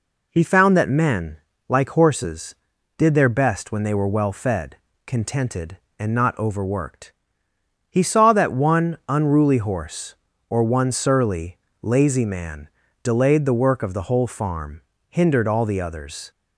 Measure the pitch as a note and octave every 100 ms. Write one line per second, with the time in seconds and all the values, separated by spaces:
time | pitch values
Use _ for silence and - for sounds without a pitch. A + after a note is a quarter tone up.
0 | _ _ _ E3+ E3 F#3+ G3 F#3 G#2 C#3
1 | D#3+ G#2 D#2+ D#2 _ _ _ B2+ C3+ -
2 | D#3+ - F2+ D#2+ - - _ _ _ -
3 | D#3+ D3+ C3+ A2+ C3 G2+ - G#2+ G#2+ G#2
4 | G2 G#2+ G#2 G2 C3 G#2 C#2+ - _ _
5 | - A#2+ G#2+ C#3+ B2+ F2+ E2 F#2+ _ _
6 | G#2+ A#2 B2 - A2 G2+ F#2+ G2 D2 _
7 | - _ _ _ _ _ _ _ _ F#3
8 | F3+ A3+ A3 G#3+ E3+ B2+ D3 E3 E3+ D#3+
9 | - C#3+ D3+ D3 D3 C3 G#2 F2+ D#2+ -
10 | - _ _ _ _ A#2 A2+ B2+ B2+ A#2+
11 | C#3 C3+ A#2 F2 E2+ - _ _ G2 B2+
12 | D3 C3 A2 F#2 E2+ D2 D2 _ _ _
13 | - A#2 C3 D#3 C3+ A#2 C3 C3 G2+ F#2+
14 | F2+ B2 B2 - G2+ E2+ D2 D2+ _ _
15 | _ E3 F3 C3+ G#2+ A2 A2 F#2+ F2 D#2+
16 | C#2+ - - _ _